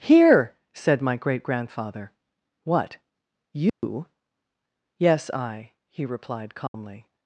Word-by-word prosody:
"Here," 325 0 +8 0.2
said 145 -5 +2
my 130 -1 -1
great 125 0 -3
grandfather. 115 -5 -6 0.5
"What! - - -1 0.6
You?" 170 +10 -3 0.9
"Yes, 165 -3 +3
I," 115 -3 -8 0.2
he 155 -5 -7
replied 120 -3 -9
calmly. 105 0 -13
125 Hz, 100 wpm, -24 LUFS, 110-150 Hz, 0.9 s, Here